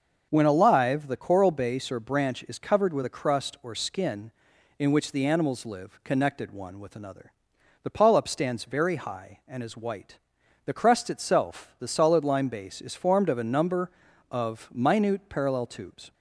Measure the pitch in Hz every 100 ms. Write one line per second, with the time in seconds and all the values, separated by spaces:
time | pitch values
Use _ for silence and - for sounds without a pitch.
0 | _ _ _ 151 151 147 226 156 123 147
1 | 143 123 - 180 190 143 123 127 - 123
2 | 110 139 139 123 - 117 - 208 196 143
3 | 127 - 156 143 - - 123 107 - -
4 | 175 104 113 _ _ _ _ _ 143 147
5 | - 143 139 165 151 123 117 95 95 _
6 | - 131 139 - 107 101 92 98 101 110
7 | 101 95 - _ _ _ _ _ 135 -
8 | 220 185 - - 135 117 - 139 175 156
9 | - 95 98 98 _ 127 113 113 117 101
10 | - - _ _ _ _ - - 220 240
11 | - - - 170 90 - - _ 123 -
12 | 160 165 143 135 135 113 95 - 113 -
13 | 180 190 180 120 113 135 175 180 180 _
14 | _ _ _ 123 113 113 - - 135 214
15 | 202 196 _ 156 139 131 120 - 92 -
16 | - _